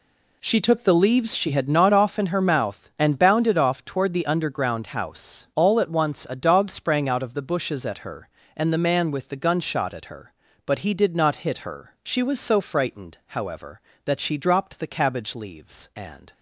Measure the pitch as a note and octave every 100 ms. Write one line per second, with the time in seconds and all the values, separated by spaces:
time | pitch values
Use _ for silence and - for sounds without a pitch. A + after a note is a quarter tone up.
0 | _ _ _ _ - A3+ - A#3 - E3+
1 | G3+ B3 A3+ - D#3+ C#3 C3+ D#3 F#3+ G3+
2 | G#3 - F#3+ F#3+ F#3 D#3 G#2+ - _ -
3 | D3+ C#3 F#3 A3 A3+ E3+ C3 C3 - F#3
4 | F#3+ F3 D3+ D#3+ D#3 C3+ B2+ A2+ A2 B2
5 | E2 - - - - - F3+ A3+ D#3+ D#3+
6 | D#3 C#3+ - C3 E3 F#3 G3+ - - D3
7 | C#3 B2 B2 C3+ C3+ F3 - C#3+ B2 G2
8 | F#2+ D#2 - _ _ - D#3+ D#3+ E3+ F3
9 | E3 C#3 - C3+ C3+ F3 - C3 F#2 E2+
10 | - D2 - _ _ _ - C#3 G3+ G3
11 | G3+ E3+ D#3 - E3 B2 F2 C#2+ - _
12 | - B3 B3+ C#4+ - G#3 - D3+ C3 G#2
13 | F2 - _ B2 G2 E2 D2 D#2 _ _
14 | - C#3 - D3 F3+ F#3 - - D#3+ -
15 | C#3 B2+ A2 A#2+ G#2 D#2 - - - -
16 | F#2 C#2+ D#2 _